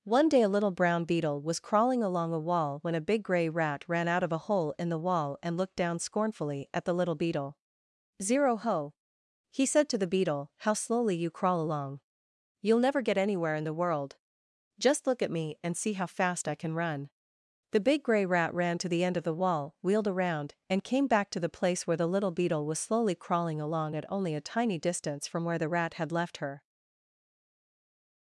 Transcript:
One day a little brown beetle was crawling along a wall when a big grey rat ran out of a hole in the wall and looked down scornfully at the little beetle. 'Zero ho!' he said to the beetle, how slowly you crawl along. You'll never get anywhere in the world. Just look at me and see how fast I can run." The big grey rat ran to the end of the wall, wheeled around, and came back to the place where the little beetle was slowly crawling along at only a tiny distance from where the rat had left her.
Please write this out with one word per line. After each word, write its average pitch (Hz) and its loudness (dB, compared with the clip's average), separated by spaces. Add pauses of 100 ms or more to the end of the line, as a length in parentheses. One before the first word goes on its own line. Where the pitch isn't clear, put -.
One 262 4
day 277 6
a 208 4
little 202 2
brown 170 2
beetle 160 0
was 165 -2
crawling 240 2
along 175 0
a 165 -2
wall 156 0
when 170 -2
a 156 -2
big 220 2
grey 175 2
rat 156 -2
ran 170 0
out 175 2
of 165 -2
a 160 -4
hole 175 0
in 170 -2
the 165 -2
wall 156 -2
and 170 -2
looked 185 -2
down 170 -2
scornfully 160 -4
at 175 -4
the 180 0
little 175 0
beetle. 151 -2 (600)
'Zero 247 2
ho!' 180 -2 (560)
he - 2
said 294 4
to 226 -2
the 185 0
beetle, 160 0
how 214 0
slowly 226 0
you 170 -2
crawl 180 0
along. 143 -4 (640)
You'll 220 4
never 269 2
get 208 2
anywhere 180 0
in 156 -4
the 156 -4
world. 160 -2 (640)
Just 254 2
look 247 0
at 180 -2
me 156 -4
and 175 -4
see 214 -2
how 190 -4
fast 180 -2
I 147 -4
can 160 -6
run." 156 -4 (640)
The 214 2
big 277 4
grey 214 2
rat 175 2
ran 175 0
to 175 -6
the 170 2
end 180 0
of 165 -4
the 165 -2
wall, 160 0
wheeled 208 2
around, 175 -2 (160)
and 190 2
came 269 0
back 208 2
to 185 -4
the 165 -2
place - -2
where 165 0
the 170 2
little 190 0
beetle 165 0
was 156 -4
slowly 220 0
crawling 170 -2
along 156 -4
at 151 -6
only 185 -2
a 147 -4
tiny 226 -2
distance 156 -4
from 170 -4
where 170 -2
the 160 -2
rat 170 -2
had 156 -6
left 170 -4
her. 143 -8 (1700)